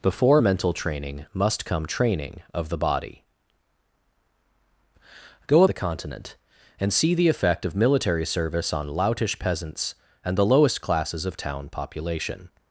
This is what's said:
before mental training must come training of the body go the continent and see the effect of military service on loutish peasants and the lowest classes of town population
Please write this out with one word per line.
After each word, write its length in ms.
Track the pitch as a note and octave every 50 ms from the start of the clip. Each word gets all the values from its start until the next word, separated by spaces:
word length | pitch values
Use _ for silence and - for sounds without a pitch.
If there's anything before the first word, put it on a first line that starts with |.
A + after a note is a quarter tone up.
before 400 | - F#2+ - - B2+ B2+ C#3+ D3+
mental 340 | A#2 G2+ F#2+ F#2 - F2+
training 520 | E2+ - - E2+ D2+ D2 C#2+ C#2+ C#2 C#2+ D2 _
must 320 | - F#2 G2 G#2+ - - -
come 200 | - F2+ E2 D#2
training 580 | D2 - - B2 A#2 G2 D#2 C#2+ - - - - _ -
of 140 | E2+ E2 D#2+
the 80 | E2+
body 480 | D#2 D#2+ D#2 C#2+ C2+ C#2 - - - _ _ _ _ _ _ _ _ _ _ _ _ _ _ _ _ _ _ _ _ _ _ _ _ _ _ _ _ _ _ _ _ _ _ _ _ _ - - - - - - _ _ -
go 160 | C#3+ E3 F#3
the 60 | F#3+ F#3+
continent 600 | - G2+ F2 E2 - - D#2 B1+ G1+ - - - _ _ _ _ _ _ _ _ _
and 100 | G2+ G2+
see 220 | - - - E3 F3
the 160 | D#3+ F3 E3
effect 340 | D3+ - - F2+ E2+ - -
of 120 | F2 D#2
military 500 | G2 A2 B2+ C#3+ B2+ - G2 F2 D#2+ D#2+
service 480 | - - F2+ E2 D#2+ D#2+ E2+ D#2+ - -
on 160 | D2+ D2 D2
loutish 480 | C#2+ E2+ F#2+ G#2+ A#2 - A#2 G2+ -
peasants 560 | - - F#2 F2 E2+ F2 D#2 - - - - - _ _ _ _ _ _
and 100 | F2+ F#2
the 120 | F#2+ G2+
lowest 340 | G#2 B2+ C#3+ D3+ C#3 - -
classes 460 | - - F2 D#2+ D#2 - - D#2+ E2
of 100 | F#2 -
town 320 | - - D2 C#2 C#2+ C#2+ C#2+
population 800 | - - C#2+ - - D#2 D#2+ E2+ E2 D#2+ - - - F#2+ - E2+ _ _ _ _